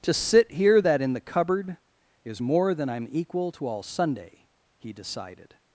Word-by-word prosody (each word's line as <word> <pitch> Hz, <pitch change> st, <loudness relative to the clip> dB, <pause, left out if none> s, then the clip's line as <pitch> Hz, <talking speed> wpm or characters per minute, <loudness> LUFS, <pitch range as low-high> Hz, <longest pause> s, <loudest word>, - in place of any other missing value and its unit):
"To -, -, +1 dB
sit 230 Hz, +1 st, +5 dB
here 200 Hz, +7 st, +6 dB
that 155 Hz, -8 st, +2 dB
in 130 Hz, -1 st, -1 dB
the 125 Hz, -, -6 dB
cupboard 185 Hz, -, -2 dB, 0.5 s
is 115 Hz, 0 st, -10 dB
more 170 Hz, +10 st, +1 dB
than 145 Hz, -5 st, -4 dB
I'm 120 Hz, -1 st, -7 dB
equal 175 Hz, +3 st, -4 dB
to 140 Hz, -5 st, -8 dB
all 105 Hz, -4 st, -7 dB
Sunday," 160 Hz, -, -5 dB, 0.3 s
he -, -, -14 dB
decided. -, -, -12 dB
165 Hz, 180 wpm, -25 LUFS, 130-185 Hz, 0.5 s, here